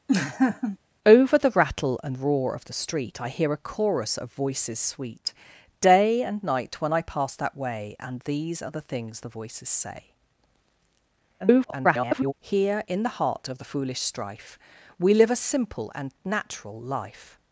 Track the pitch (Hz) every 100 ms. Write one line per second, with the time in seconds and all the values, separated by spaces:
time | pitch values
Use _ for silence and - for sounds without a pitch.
0 | - 202 135 - 262 - 220 196 _ _
1 | 214 233 262 294 269 190 151 - 139 127
2 | 147 127 135 143 127 - - - - 160
3 | 110 - 123 - 151 147 - - 214 156
4 | 104 - 120 - 139 135 - 113 - -
5 | 127 113 - - - - _ _ 185 185
6 | 214 233 247 208 180 131 113 - 151 160
7 | - 151 135 - 151 143 127 113 104 -
8 | 127 123 - 147 165 170 123 156 - 127
9 | 113 110 117 113 110 - 123 117 95 98
10 | _ _ _ _ _ _ _ _ _ _
11 | _ _ _ _ 190 247 254 139 151 156
12 | 120 - 139 - - 202 196 208 - 185
13 | 226 - 143 - - 127 135 143 135 123
14 | - - 101 104 - - _ - - -
15 | 180 214 226 247 - 285 226 - 107 -
16 | 139 _ 185 208 - - 104 110 120 135
17 | 95 - - _ _